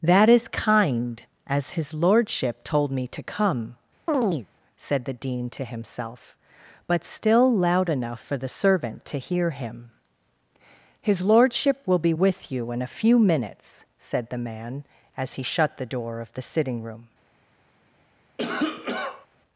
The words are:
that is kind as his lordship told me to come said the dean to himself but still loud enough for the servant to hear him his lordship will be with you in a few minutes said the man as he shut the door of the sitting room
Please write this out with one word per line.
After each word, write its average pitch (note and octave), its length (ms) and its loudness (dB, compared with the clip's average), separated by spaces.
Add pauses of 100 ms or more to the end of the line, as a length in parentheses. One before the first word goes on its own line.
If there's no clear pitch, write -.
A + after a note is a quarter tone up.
that F#3+ 280 6
is A#3 180 6
kind B2+ 760 0 (220)
as C#3 260 -2
his D#3 220 -4
lordship E3+ 680 0
told D3 280 0
me C3 180 -2
to - 120 -10
come B2 540 -2 (1000)
said C3 280 -4
the C3+ 80 -4
dean B2 380 -4
to - 120 -8
himself A#2 720 -10 (540)
but E3+ 160 0
still A#3 440 4
loud F3+ 400 2
enough A#2+ 300 -2
for - 180 -6
the B2 120 -6
servant D#3+ 560 0
to - 140 -6
hear F3 320 0
him A#2+ 400 -10 (1120)
his F#3+ 200 0
lordship A#3 680 4
will F3+ 120 4
be E3 140 2
with F3 400 0
you A#2+ 200 -4
in A#2+ 100 -2
a B2 140 -8
few A#3 240 4
minutes D#3+ 680 0 (140)
said A#2+ 320 -4
the B2 80 -6
man A#2+ 480 -8 (280)
as C3 200 -6
he C3+ 80 -6
shut - 340 -2
the C3 80 -6
door A#2 340 -6
of A#2 140 -10
the - 80 -8
sitting C3 400 -2
room A2+ 280 -12 (2500)